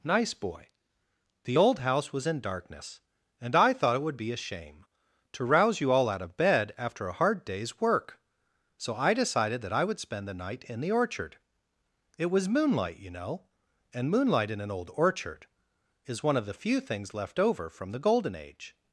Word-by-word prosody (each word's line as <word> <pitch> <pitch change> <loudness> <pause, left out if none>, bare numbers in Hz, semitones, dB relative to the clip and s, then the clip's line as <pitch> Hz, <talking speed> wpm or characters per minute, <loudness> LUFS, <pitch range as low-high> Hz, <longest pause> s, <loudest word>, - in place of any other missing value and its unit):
Nice 210 +8 +2
boy. - - -9 0.8
The - - +2
old 260 - +6
house 140 +4 0
was 135 +1 -4
in 165 -3 -1
darkness 95 -5 -9 0.4
and 120 +1 -8
I 255 - +8
thought 185 - +2
it 135 - -2
would 155 -2 -3
be 115 0 -5
a - - -6
shame 80 -10 -10 0.5
to - - -5
rouse 180 - +5
you 135 -3 +2
all 130 -1 +5
out 95 -2 -3
of 90 0 -13
bed 105 -1 +4
after 120 -5 -6
a - - -5
hard 195 - +1
day's 115 - -7
work. 230 0 +1 0.6
So - - -5
I - - +3
decided 125 - +1
that 95 - -8
I 170 - +3
would 215 +4 -3
spend 100 -3 -7
the 100 - -8
night 95 +9 -9
in 120 -2 -9
the 165 - -3
orchard. 240 +2 -1 0.8
It 170 +2 -1
was 190 0 +2
moonlight, 280 +2 +1
you 95 -2 -15
know, 90 0 -9 0.5
and 125 +4 -3
moonlight 225 - +3
in 110 -2 -6
an 100 0 -7
old 90 -3 -8
orchard - - 0 0.6
is 120 -3 -7
one 150 -2 +3
of 120 -5 -1
the 100 - -8
few 245 - 0
things 100 - -7
left 105 - -7
over 205 - +2
from 95 +3 -12
the 120 - -7
Golden 225 - +2
Age." 75 -1 -15
125 Hz, 200 wpm, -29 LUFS, -, 0.8 s, I